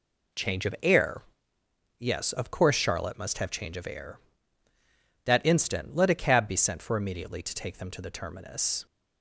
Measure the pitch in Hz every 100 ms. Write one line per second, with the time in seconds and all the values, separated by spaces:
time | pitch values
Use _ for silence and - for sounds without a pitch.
0 | _ _ _ - - 95 120 - 175 175
1 | 76 - - _ _ _ _ _ _ _
2 | 120 85 - - 120 - 160 139 - 85
3 | 85 - 95 - 95 - - 90 - 71
4 | 69 - _ _ _ _ _ _ _ _
5 | _ _ - 120 - 165 - 87 - 156
6 | 185 170 143 123 107 92 - 87 - 110
7 | 101 90 - 87 - - - - 92 -
8 | 90 - 85 90 - - - - - _
9 | _ _